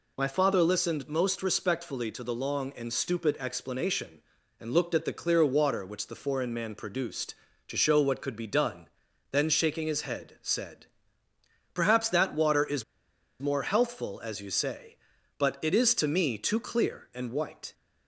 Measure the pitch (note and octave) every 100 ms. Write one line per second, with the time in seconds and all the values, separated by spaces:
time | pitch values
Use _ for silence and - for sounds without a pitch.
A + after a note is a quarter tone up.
0 | _ - C3+ - F#3+ F#3 E3 F3+ F3 D#3
1 | C3+ D#3 F#3+ - F#3+ - F3+ E3+ - C3
2 | A2+ G#2+ A#2 A#2+ C3+ C#3+ C3+ C3+ A#2 -
3 | - F3+ D#3+ - C3 - - B2+ F3+ -
4 | - D#2+ _ _ _ _ A2+ D3 E3+ E3
5 | - - E3+ E3+ D3+ C#3 C#3+ A2+ F#2+ G#2
6 | - A2+ C#3 C3+ B2 A#2 A2+ G#2 G#2+ A#2
7 | A#2+ - - - _ _ - G#2+ - D3+
8 | C#3 C3+ C#3 G#2+ A2 C#3 C3 F2 - _
9 | _ _ _ C#3+ D#3 - D#3+ D#3 D#3 D3
10 | D3 G#2+ E2 - - - F#2 D#2+ - _
11 | _ _ _ _ _ _ _ - F3 A3
12 | - F3 F#3+ D3+ D#3 D3 D3 C#3+ - _
13 | _ _ _ _ C#3+ C#3+ - G#3+ B3 -
14 | A#2 G2+ A2+ G#2 G2+ - C#3 A#2 - _
15 | _ _ _ _ C#3 C#3 D#3+ G3 A#3 -
16 | D3 E3+ D#3 G#2+ - A3+ - A#3 D#3 E2
17 | - B2 B2 C3 D#3 - - _ _ _